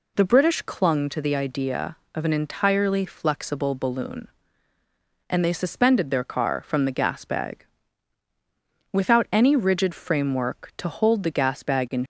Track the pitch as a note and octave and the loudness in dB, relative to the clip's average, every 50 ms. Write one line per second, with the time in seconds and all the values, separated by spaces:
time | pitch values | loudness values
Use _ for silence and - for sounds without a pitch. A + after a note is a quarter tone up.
0 | _ _ _ - G3 F#3 A#3 C4 C#4+ E4+ D#4+ - - - - - G3 E3+ D#3 D3 | _ _ _ 0 2 6 6 6 6 6 0 -2 -8 -10 -4 0 2 2 2 2
1 | C#3+ C#3+ - E3 C#3+ D3 C#3+ C#3 C#3 C3+ C3+ C#3 C3+ C3 B2+ C#3 - - E3 _ | 0 -2 -4 -2 -2 0 0 0 -2 -4 -4 -4 -4 -2 -2 -4 -6 -6 -10 _
2 | _ _ - E3 D3+ E3 D#3 D3+ D3+ - - - - G3 G3 G3+ G3+ G3 G3 G3 | _ _ -8 -4 -2 0 0 -2 -2 -6 -4 0 0 2 2 2 0 0 0 -2
3 | F#3+ - - - - D#3 D3 _ - - D3 C#3 C#3+ C#3 C3+ C3 - B2+ B2+ C3 | -2 -4 -8 -2 -2 -2 -2 _ -6 -8 -4 -2 -2 -2 -2 -2 -2 -4 -2 -4
4 | - - - - - - _ _ _ _ _ _ _ _ _ _ _ _ _ _ | -6 -6 -8 -12 -12 -14 _ _ _ _ _ _ _ _ _ _ _ _ _ _
5 | _ _ _ _ _ _ F3+ F3 F3 E3+ F3 - - F3 - _ A#3+ B3+ C4 G#3+ | _ _ _ _ _ _ -2 0 0 0 0 -2 -4 -6 0 _ 4 4 4 2
6 | D#3+ C3+ C3+ B2+ B2+ - - B2+ A#2+ D#2+ C#2 C2 - - - D3 C3+ C3+ C3 - | 2 0 -2 -2 -2 -4 -2 -2 0 0 -2 -4 -4 -2 -2 0 0 0 0 0
7 | B2+ F2+ - - - _ - - B1 G1+ - _ _ _ _ _ _ _ _ _ | -2 -2 -2 -6 -8 _ -6 -6 -6 -8 -10 _ _ _ _ _ _ _ _ _
8 | _ _ _ _ _ _ _ _ _ _ _ _ _ _ _ _ _ _ - G3 | _ _ _ _ _ _ _ _ _ _ _ _ _ _ _ _ _ _ -2 -2
9 | F#3+ - A#3 A#3+ A3 _ - G#3+ A#3+ C4+ D4+ C4 F#3 F#3+ F#3+ F3 F#3+ F3+ F3 - | 2 4 4 2 2 _ 2 4 4 4 4 4 2 0 0 2 0 -2 -2 -8
10 | - - D#3+ C#3+ C#3+ C#3 C3+ C3 B2 B2 - _ - - _ - - E3+ - - | -4 -2 0 0 0 0 0 -2 -2 -4 -4 _ -16 -18 _ -8 -8 -8 -2 0
11 | A3 A3 A3+ G#3 F3+ E3 - - C3+ C3 C3+ - - - C3+ C3+ C3 B2 - B2 | 2 2 2 2 -2 -2 0 0 0 0 -2 -2 -4 -2 0 0 0 -2 -2 -4
12 | B2+ | -2